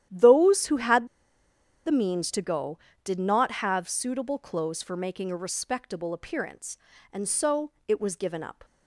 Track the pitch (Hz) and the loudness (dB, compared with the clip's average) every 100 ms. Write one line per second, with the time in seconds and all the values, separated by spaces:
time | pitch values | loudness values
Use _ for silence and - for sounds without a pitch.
0 | _ 185 240 277 370 403 - 285 233 240 | _ 8 10 10 8 4 0 -2 2 2
1 | 240 _ _ _ _ _ _ _ 320 285 | 2 _ _ _ _ _ _ _ -2 0
2 | 196 180 165 - 180 156 139 165 _ _ | 2 -2 -2 -4 -4 -4 -4 -10 _ _
3 | - 180 185 214 262 226 208 185 180 - | -8 -4 2 2 2 -2 -2 -2 -2 -6
4 | 254 254 254 277 - 170 160 165 - 180 | -4 -4 -4 -6 -4 -4 -4 -6 -8 -6
5 | 185 185 190 175 180 - - 247 - 175 | -6 -6 -6 -6 -6 -8 -6 -8 -8 -8
6 | 170 170 - 311 185 - - - _ - | -6 -8 -6 -6 -6 -10 -16 -16 _ -20
7 | _ 196 202 - 302 294 302 _ - 214 | _ -8 -4 -2 0 0 -4 _ -4 -2
8 | 202 - 180 165 156 - - _ | -2 -4 -6 -6 -8 -12 -20 _